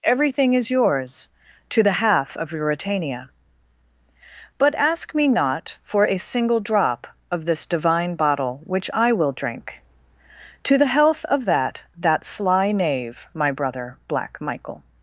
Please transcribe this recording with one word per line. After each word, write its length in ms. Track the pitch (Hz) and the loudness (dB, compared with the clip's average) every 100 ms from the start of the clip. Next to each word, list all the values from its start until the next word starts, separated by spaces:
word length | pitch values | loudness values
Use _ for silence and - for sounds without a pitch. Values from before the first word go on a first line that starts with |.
everything 500 | - 254 294 277 262 | 2 2 2 2 2
is 180 | 254 233 | 2 0
yours 560 | 254 220 139 127 - - _ _ _ _ | 2 2 0 -4 -8 -10 _ _ _ _
to 140 | - | 2
the 80 | 202 | 2
half 440 | - 226 165 139 - | 2 2 2 0 -8
of 140 | 160 | -8
Ruritania. 800 | 160 151 147 196 196 156 123 131 _ _ _ _ _ _ _ _ _ - - - _ | -4 -2 -2 -4 -4 -4 -8 -12 _ _ _ _ _ _ _ _ _ -20 -20 -20 _
But 180 | 285 | 2
ask 380 | - 302 330 - | 4 0 0 -4
me 120 | 302 294 | 0 2
not 500 | 208 139 143 - - | 2 2 -2 -6 -20
for 220 | - 208 | -2 2
a 120 | 202 185 | 2 2
single 420 | - 247 233 233 | -2 -2 0 0
drop 480 | 208 214 143 120 - _ _ | 2 2 2 0 -10 _ _
of 160 | 175 | -4
this 200 | 156 160 | 0 0
divine 500 | - 165 165 165 175 | 0 0 2 0 -2
bottle, 460 | 170 151 143 131 135 | 0 0 2 -2 -6
which 240 | 156 185 - | -4 -4 -2
I 200 | - 233 | 0 2
will 180 | 214 147 | 2 0
drink 500 | 131 131 120 - - _ _ _ _ _ - - - | -2 -6 -6 -14 -18 _ _ _ _ _ -20 -20 -12
to 140 | - 269 | 0 2
the 80 | |
health 400 | 269 262 302 311 | 4 4 4 2
of 200 | - 277 | -2 -2
that 380 | 220 147 131 - - - | 0 0 0 -6 -18 -2
that 280 | 170 156 | 0 0
sly 460 | - - 196 185 202 | 0 -2 2 2 2
knave, 540 | 208 170 135 117 120 - | 0 0 -2 -6 -12 -14
my 180 | 156 147 | -2 -2
brother, 460 | 139 139 127 123 123 - | 0 -4 -4 -10 -12 -6
Black 340 | 139 - - | -4 -4 -8
Michael." 420 | 151 123 - - _ _ | -8 -8 -10 -14 _ _